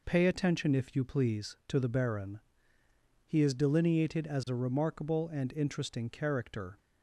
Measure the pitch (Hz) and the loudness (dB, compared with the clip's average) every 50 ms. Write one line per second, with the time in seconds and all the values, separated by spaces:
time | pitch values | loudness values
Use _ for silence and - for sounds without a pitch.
0 | _ - - 175 175 185 180 - - 180 170 - - 151 135 131 123 - - 139 | _ 2 2 4 4 4 2 2 2 2 2 2 2 2 2 2 0 0 -2 -2
1 | 127 - - 143 131 117 110 104 101 - - _ _ - - 139 127 123 113 131 | -2 0 0 0 2 2 0 -2 -6 -10 -14 _ _ -2 0 0 0 0 0 0
2 | 127 120 110 104 98 98 101 107 _ _ _ _ _ _ _ _ _ _ _ _ | 0 0 -2 -4 -6 -8 -12 -14 _ _ _ _ _ _ _ _ _ _ _ _
3 | _ _ _ _ _ _ - 156 147 143 131 123 147 139 143 165 170 170 165 160 | _ _ _ _ _ _ 2 4 4 4 2 2 2 4 4 4 4 4 4 4
4 | 160 151 - 165 151 156 147 135 123 127 127 120 127 127 123 143 156 156 - - | 2 2 0 -4 -4 -2 -4 -4 -2 -2 -2 -2 0 0 0 0 0 0 -2 -6
5 | 156 143 160 160 165 165 156 143 131 127 - 156 147 139 - - 135 - - 127 | -4 -2 -2 -2 -2 -2 -4 -4 -4 -4 -2 -2 -2 -2 -2 -4 -6 -6 -6 -6
6 | 117 113 - - 151 147 143 123 113 - - 110 95 90 98 _ _ _ _ _ | -6 -6 -6 -4 -2 -2 -2 -2 -4 -6 -10 -10 -10 -10 -14 _ _ _ _ _